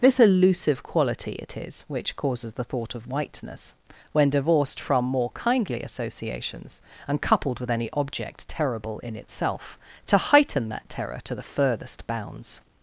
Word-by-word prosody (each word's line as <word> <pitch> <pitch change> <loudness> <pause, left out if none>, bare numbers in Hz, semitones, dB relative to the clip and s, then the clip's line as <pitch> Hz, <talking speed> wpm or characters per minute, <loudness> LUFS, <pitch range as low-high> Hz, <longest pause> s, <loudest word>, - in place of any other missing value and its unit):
This 260 +1 +7
elusive 185 - +7
quality - - -1
it - - -9
is, - - +1
which - - -4
causes 120 -4 -1
the 125 - -5
thought 120 -1 -6
of 115 -1 -11
whiteness, 140 +3 -2 0.4
when 145 -2 +4
divorced 145 0 +3
from 125 -1 +1
more 125 -1 -1
kindly 240 -4 0
associations, - - -4 0.3
and 145 +1 -1
coupled 130 -3 +1
with 125 0 -7
any 115 -1 -1
object 145 -1 -4
terrible 115 -8 -3
in 120 -2 -8
itself, 110 - -3 0.3
to 200 - +7
heighten 190 - +4
that 110 - -9
terror 60 0 -6
to - - -3
the - - -10
furthest 135 -6 -2
bounds. - - 0
135 Hz, 155 wpm, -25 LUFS, 120-155 Hz, 0.4 s, This